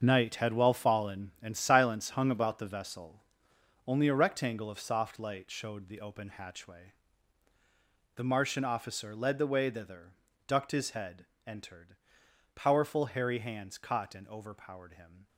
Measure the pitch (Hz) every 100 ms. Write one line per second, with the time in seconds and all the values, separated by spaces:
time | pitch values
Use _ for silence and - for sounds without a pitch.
0 | 123 131 113 - 117 113 123 123 117 110
1 | 104 95 101 _ 110 110 - 131 127 107
2 | - - 135 113 110 - 104 98 92 -
3 | 82 104 _ _ _ _ _ _ - 135
4 | 147 139 180 - 127 113 107 101 - 113
5 | 113 - 107 98 92 - 113 104 92 107
6 | 104 101 101 - 92 - - 87 90 _
7 | _ _ _ _ _ _ _ _ _ _
8 | _ - 127 131 135 139 131 117 - -
9 | 107 107 127 139 147 135 135 113 95 92
10 | 87 _ _ _ - 139 - 147 131 113
11 | 95 90 - _ - 107 - 87 87 90
12 | _ _ _ _ _ - 139 143 147 156
13 | 139 131 123 120 117 107 98 - - 120
14 | 98 95 101 107 107 101 - 92 87 85
15 | 85 90 95